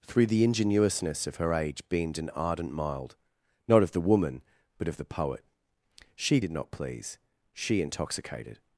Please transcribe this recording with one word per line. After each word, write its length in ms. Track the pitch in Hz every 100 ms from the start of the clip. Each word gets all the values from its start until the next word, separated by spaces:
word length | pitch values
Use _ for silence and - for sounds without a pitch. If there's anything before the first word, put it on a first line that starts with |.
Through 240 | - 120 113
the 160 | 110
ingenuousness 840 | 117 110 104 104 104 - 85 71 -
of 100 | -
her 160 | 82
age 280 | 80 78 69 -
beamed 280 | 87 82 80
an 120 | 80
ardent 400 | - 82 82 85
mild, 440 | 76 76 69 64 - _ _ _ _ -
not 160 | 113
of 80 | 92
the 100 | 90
woman, 400 | 85 107 80 64 _ _ _ _
but 100 | 82
of 100 | 78
the 80 |
poet. 380 | 73 - 73 62 _ _ _ _ _ - -
She 240 | - - 143
did 140 | 95
not 200 | 80 -
please; 460 | - 67 60 - - _ _ _
she 280 | - - 107
intoxicated. 800 | 76 - 76 - - 60 58 53 _